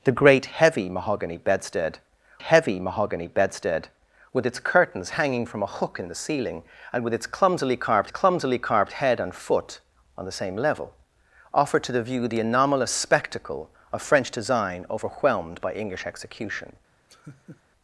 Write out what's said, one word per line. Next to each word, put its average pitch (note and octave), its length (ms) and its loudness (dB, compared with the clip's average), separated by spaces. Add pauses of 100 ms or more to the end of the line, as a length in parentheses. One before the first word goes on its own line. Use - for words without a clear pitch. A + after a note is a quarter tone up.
The C3+ 80 4
great C3+ 360 6
heavy D3 420 2
mahogany F#2 480 -4
bedstead F#2 600 -2 (380)
heavy D#3 420 4
mahogany F#2 480 -2
bedstead, F#2 600 0 (420)
with B2 140 0
its A#2+ 140 -2
curtains - 500 2
hanging B2+ 380 -2
from G#2 160 -4
a - 80 -6
hook - 260 -6
in F2+ 100 -8
the F2 60 -10
ceiling, F#2+ 480 -4 (300)
and B2 120 -2
with A2+ 100 -2
its A2 120 -4
clumsily C#3+ 500 2
carved A2 360 2
clumsily D3 500 2
carved G#2+ 360 2
head B2+ 260 0
and F2+ 160 -6
foot - 460 -2 (360)
on F#2+ 80 -10
the F#2+ 60 -8
same F#2+ 240 -6
level, B2 380 -2 (600)
offered C#3 300 2
to - 80 -6
the A#2+ 120 0
view A#2+ 260 -2
the A2+ 100 -2
anomalous B2+ 540 2
spectacle - 760 -2 (220)
of - 100 -4
French C#3 300 2
design G2+ 580 -2
overwhelmed G2 720 -2
by F#2 120 -4
English G2 340 -6
execution. - 680 -10 (1080)